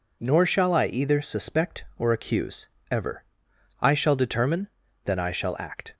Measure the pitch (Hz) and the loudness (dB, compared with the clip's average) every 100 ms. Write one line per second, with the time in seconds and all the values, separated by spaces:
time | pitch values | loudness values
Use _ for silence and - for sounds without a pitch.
0 | _ _ 120 156 180 - 180 170 107 120 | _ _ 2 4 4 2 2 2 2 0
1 | 139 147 - - - 160 175 - - - | 2 0 0 -4 -2 -2 -2 -6 -16 -2
2 | 120 113 - 104 55 - - _ _ 120 | 0 0 0 -2 -2 -8 -14 _ _ -4
3 | 65 - _ _ _ _ _ _ 135 147 | -4 -8 _ _ _ _ _ _ 0 2
4 | 156 135 127 117 127 170 202 _ _ _ | 2 2 0 0 0 -2 -6 _ _ _
5 | - 90 87 87 92 - 82 - - | -4 -2 -2 -2 -4 -4 -8 -10 -14